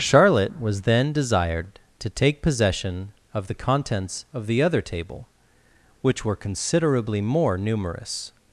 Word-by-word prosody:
Charlotte 95 +1 +6
was 105 -4 -2
then 120 +8 +3
desired 95 - -1 0.2
to - - -6
take 145 +2 +2
possession 100 - 0 0.2
of 100 -3 -5
the - - -6
contents 125 -8 -2
of 115 -5 -8
the 115 +5 +2
other 170 -3 +3
table, 85 -2 -10 0.7
which 130 -1 +1
were 105 -3 -2
considerably 115 - 0
more 125 - +1
numerous. 100 -3 -4
110 Hz, 135 wpm, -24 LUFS, 95-135 Hz, 0.7 s, Charlotte